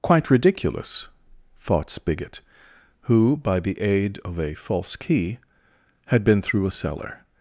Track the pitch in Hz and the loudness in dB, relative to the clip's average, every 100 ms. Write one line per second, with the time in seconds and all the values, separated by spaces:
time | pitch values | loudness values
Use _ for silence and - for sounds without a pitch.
0 | - 170 - 127 170 196 78 - - - | 4 2 6 4 4 2 -6 -6 -10 -12
1 | - _ _ - _ _ - 85 - - | -14 _ _ -20 _ _ -2 -2 -2 -6
2 | - 78 - - _ _ - _ _ _ | -4 -4 -6 -14 _ _ -20 _ _ _
3 | - 113 113 151 113 92 92 87 101 98 | 2 4 4 2 0 -2 -2 -2 0 0
4 | 101 101 - 85 76 78 - 92 - - | 0 -6 -10 -6 -6 -8 -4 -4 -4 -12
5 | - 147 85 120 _ _ _ _ _ _ | -2 -2 -2 -8 _ _ _ _ _ _
6 | - 120 104 104 - 104 95 - 80 73 | 0 2 4 2 2 0 0 -2 -6 -6
7 | - - _ _ | -10 -16 _ _